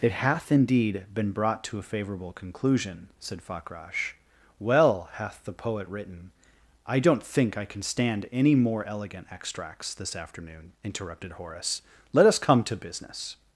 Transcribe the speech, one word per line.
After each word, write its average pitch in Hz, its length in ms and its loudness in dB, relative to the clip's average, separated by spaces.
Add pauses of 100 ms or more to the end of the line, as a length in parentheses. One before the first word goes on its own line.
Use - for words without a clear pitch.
"It 120 120 4
hath 143 380 0
indeed 117 600 4
been 104 180 0
brought 107 340 0
to - 120 -6
a 98 60 -6
favourable 98 500 -6
conclusion," 95 760 -2 (100)
said 98 200 -10
Fakrash. - 760 -8 (440)
"Well 117 540 4
hath - 320 -10
the 101 80 -8
poet 104 340 -6
written" 92 440 -12 (560)
"I 131 120 2
don't 131 240 4
think 120 320 2
I 104 100 -6
can 98 180 -10
stand 113 480 -2
any 139 240 6
more 113 280 4
'Elegant 101 480 -8
Extracts' - 600 -10
this - 220 -8
afternoon," 80 580 -12 (100)
interrupted 90 500 -8
Horace. 85 480 -8 (320)
"Let 160 120 8
us - 140 6
come 120 240 6
to 113 120 -4
business. - 600 -12 (200)